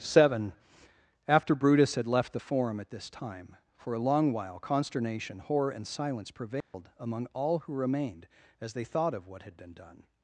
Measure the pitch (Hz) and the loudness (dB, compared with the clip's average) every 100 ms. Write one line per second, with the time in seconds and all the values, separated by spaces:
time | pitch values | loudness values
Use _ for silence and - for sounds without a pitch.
0 | - 165 147 117 104 - _ - - _ | 8 8 8 4 -4 -6 _ -20 -20 _
1 | _ _ - 156 - 143 139 143 139 - | _ _ 2 2 4 4 6 8 6 2
2 | 117 123 - 120 - 135 120 104 98 104 | 0 0 0 -8 -2 0 0 -4 -8 -12
3 | - - 123 92 90 92 _ _ - 117 | -14 -10 -10 -10 -16 -20 _ _ -6 -2
4 | 123 147 151 113 95 90 - 139 147 135 | 2 4 4 0 -6 -12 0 0 2 -2
5 | 117 110 - 98 - 147 139 117 104 - | -2 -4 -8 -12 -2 0 0 -4 -10 -6
6 | 147 123 95 - 113 135 - 92 90 _ | -4 -6 -10 -12 -8 -8 -8 -16 -16 _
7 | 117 113 123 131 147 170 - 135 127 139 | -8 -6 -6 -6 -2 -2 -4 -4 0 0
8 | 139 85 - _ - _ 113 123 113 160 | -2 -8 -20 _ -20 _ -10 -8 -4 -2
9 | 160 110 92 95 107 85 87 85 85 - | -2 -4 -12 -16 -16 -18 -18 -18 -20 -20
10 | - _ | -20 _